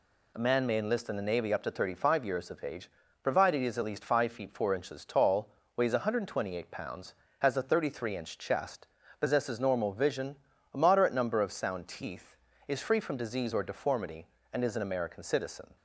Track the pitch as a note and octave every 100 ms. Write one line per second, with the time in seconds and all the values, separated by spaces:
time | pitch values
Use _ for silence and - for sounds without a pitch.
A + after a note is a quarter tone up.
0 | _ _ _ - A#2+ C3+ B2+ A2 G#2+ A#2
1 | - G#2 G2+ A#2 A2 G2+ A2+ - G2 F2
2 | C#3 D#3 A#2 F2+ - F2 C#2+ E2+ - _
3 | _ _ - D3 F#3+ D3 B2+ A2+ G#2+ G2+
4 | - A#2 A#2 A#2 F#2 - G2+ F#2 F2+ C#2+
5 | - C#3 A2 G2 A2 _ _ - A#2+ A#2
6 | G#3 A#3+ G3 C3+ G#2 F2 - - D#2 D#2
7 | F#2 - _ _ C3+ B2+ C3 E3 D3+ -
8 | A2+ F#2 D#2+ - - G#2+ - - - _
9 | - - C3 C#3+ C3 A2+ C3+ B2+ G#2 G2+
10 | C#3+ B2+ C3+ C#3+ _ _ _ C3+ E3 G3
11 | F#3 B2+ A#2+ A2 G2 - G#2 F#2 - -
12 | A2+ F2+ - _ _ _ - C3+ - A3
13 | - C3+ A2+ B2 A#2+ G#2+ F#2+ - C#3+ B2+
14 | F2+ D#2+ - _ _ B2+ B2 G#2+ G2 F#2
15 | E2+ - - C#3 E2 - - -